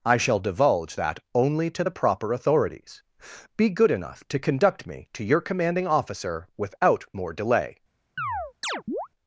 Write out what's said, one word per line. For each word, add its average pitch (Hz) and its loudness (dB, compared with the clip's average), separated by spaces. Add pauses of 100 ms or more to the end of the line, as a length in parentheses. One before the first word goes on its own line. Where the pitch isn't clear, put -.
"I 120 4
shall 113 2
divulge 92 0
that 78 -4 (160)
only 151 2
to - -6
the 180 -2
proper 110 0
authorities. 123 -2 (540)
Be 214 2
good 214 2
enough 82 -6
to 139 -4
conduct 151 2
me 69 -14
to 110 -8
your 139 4
commanding 180 -2
officer 101 -2 (100)
without 113 2 (100)
more 90 -6
delay." 104 0 (1500)